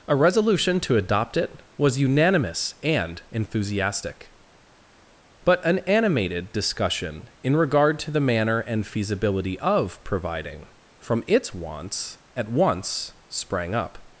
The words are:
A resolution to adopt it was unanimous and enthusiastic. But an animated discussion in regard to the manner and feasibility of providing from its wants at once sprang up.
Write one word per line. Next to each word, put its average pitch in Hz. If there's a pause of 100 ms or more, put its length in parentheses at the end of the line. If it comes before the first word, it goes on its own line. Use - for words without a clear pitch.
A -
resolution 185
to 127
adopt 104
it - (140)
was 139
unanimous 143
and 92 (100)
enthusiastic. 101 (1080)
But 175
an 175
animated 120
discussion 90 (140)
in 131
regard 151
to -
the 151
manner 113
and 110
feasibility 98
of 156
providing 80 (280)
from 117
its 247
wants 82 (160)
at 110
once 120 (140)
sprang 87
up. - (100)